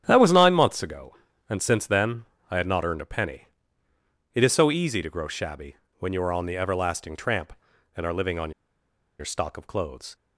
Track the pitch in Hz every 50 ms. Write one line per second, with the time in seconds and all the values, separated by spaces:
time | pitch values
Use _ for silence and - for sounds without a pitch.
0 | _ - 226 254 247 175 175 180 180 180 180 170 143 104 - - 98 80 73 71
1 | 65 64 _ _ _ _ _ _ _ _ 110 95 - - 120 107 - - 104 98
2 | 104 113 120 117 113 _ _ _ _ _ 90 90 90 90 95 87 82 87 82 76
3 | 71 _ - - 104 78 69 - _ _ _ _ _ _ _ _ _ _ _ _
4 | _ _ _ _ _ _ _ 123 123 131 - - 160 151 147 170 175 156 113 98
5 | 80 80 - 85 78 76 - - 104 80 76 71 73 71 - _ _ _ _ _
6 | 92 92 92 92 90 90 87 87 87 87 90 92 92 92 95 90 90 87 85 -
7 | - 80 78 - - 120 113 95 78 - - _ _ _ _ _ _ _ _ -
8 | 82 85 85 92 95 92 87 85 80 78 78 _ _ _ _ _ _ _ _ _
9 | _ _ _ - 73 - - - 82 78 - - - - - 104 87 71 67 -
10 | - - - _ _ _ _